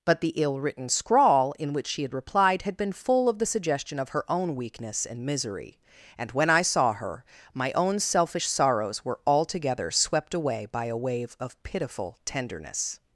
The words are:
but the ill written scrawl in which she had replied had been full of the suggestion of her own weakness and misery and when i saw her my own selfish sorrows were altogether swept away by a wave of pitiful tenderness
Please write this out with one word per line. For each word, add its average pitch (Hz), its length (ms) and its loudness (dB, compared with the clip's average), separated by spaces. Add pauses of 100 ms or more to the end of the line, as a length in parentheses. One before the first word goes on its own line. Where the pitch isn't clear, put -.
but 165 180 2
the 165 120 0
ill 143 260 0
written 131 300 -4
scrawl 151 680 4
in 143 140 -4
which 143 140 -4
she - 140 -6
had 131 120 -4
replied 190 500 2
had 196 120 -4
been 202 160 -4
full 254 380 2
of 220 80 -2
the 220 80 0
suggestion 156 540 -2
of 135 100 -4
her - 200 -4
own 175 260 0
weakness 117 500 -6
and 120 200 -8
misery 120 540 -4 (380)
and 117 140 -8
when 147 180 2
i 165 140 6
saw 131 300 4
her 104 300 -8 (300)
my 131 200 -2
own 190 260 2
selfish 175 480 0
sorrows 110 580 2
were 127 220 -4
altogether 143 640 0
swept - 420 0
away 127 320 -2
by 117 200 -6
a 117 120 -4
wave 120 420 -4
of - 220 -10
pitiful 123 640 -6
tenderness - 760 -6 (160)